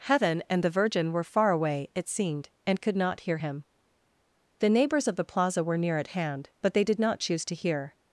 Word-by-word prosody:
Heaven 220 - +3
and 180 -1 +1
the 180 - +2
Virgin 190 -3 +1
were 170 0 -1
far 215 +4 +3
away, 150 -5 -1
it 180 -1 -5
seemed, 155 -10 -3 0.2
and 190 -1 +1
could 215 -3 0
not 185 -1 -1
hear 165 -2 0
him. 150 -2 -6 1.0
The 215 - +5
neighbors 270 +3 +4
of 210 - -2
the 180 - -1
plaza 180 0 0
were 165 0 -1
near 170 -1 0
at 150 +5 -5
hand, 145 -5 -4
but 195 -3 +1
they 205 -1 +4
did 220 +1 +1
not 220 0 +1
choose 165 -2 -1
to 175 - -3
hear. 150 -4 -3
180 Hz, 220 wpm, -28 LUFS, 160-210 Hz, 1.0 s, The